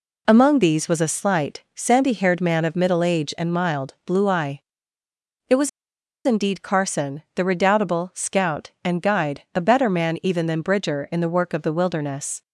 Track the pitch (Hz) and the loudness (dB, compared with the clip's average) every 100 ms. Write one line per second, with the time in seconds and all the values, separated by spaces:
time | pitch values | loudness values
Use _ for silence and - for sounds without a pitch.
0 | _ _ - 220 277 285 185 156 - 165 | _ _ 4 6 6 4 2 2 0 0
1 | 156 - 202 180 143 - _ - - 247 | 0 -2 -2 0 -2 -8 _ -10 2 2
2 | 269 208 190 175 175 165 165 170 185 175 | 2 0 0 2 0 0 -2 0 0 2
3 | 175 170 143 - 170 175 180 143 165 _ | 0 0 -4 -6 -4 -2 -2 -4 -6 _
4 | - 185 202 180 143 143 _ _ _ _ | -2 0 2 0 -2 -8 _ _ _ _
5 | _ _ _ _ _ 262 285 _ _ _ | _ _ _ _ _ 0 0 _ _ _
6 | _ _ 277 214 202 185 - 190 190 - | _ _ -2 0 0 -4 -2 -2 0 -4
7 | 143 143 _ - 185 180 190 214 180 170 | -6 -8 _ -4 -2 2 2 2 0 -2
8 | 180 - - 196 180 147 - _ 180 175 | -4 -10 -4 -2 -2 -4 -10 _ -4 -2
9 | 196 202 151 143 _ 185 170 262 247 180 | 0 0 -2 -6 _ -2 2 2 2 0
10 | 165 165 185 175 165 160 156 - 175 143 | 0 -2 -2 -2 -2 -2 -2 -2 -2 -4
11 | 143 170 170 175 175 165 160 156 180 170 | -4 -2 0 0 -2 -2 -2 -2 -2 -2
12 | 147 139 - - _ | -6 -6 -8 -12 _